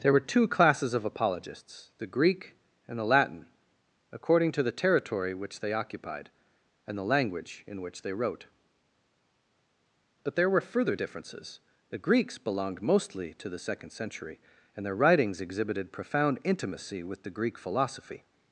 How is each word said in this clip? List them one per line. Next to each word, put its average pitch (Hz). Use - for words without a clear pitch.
There 139
were 139
two 233
classes 143
of 110
apologists, -
the 113
Greek 151
and 120
the 113
Latin, 110
according 165
to 143
the 120
territory 110
which 98
they 104
occupied, 85
and 101
the 98
language 101
in 98
which 90
they 98
wrote. 104
But 139
there 180
were 185
further 180
differences. -
The -
Greeks 208
belonged 95
mostly 98
to 101
the 87
second -
century, -
and 101
their 98
writings 120
exhibited 98
profound 147
intimacy 104
with 92
the 98
Greek 110
philosophy. -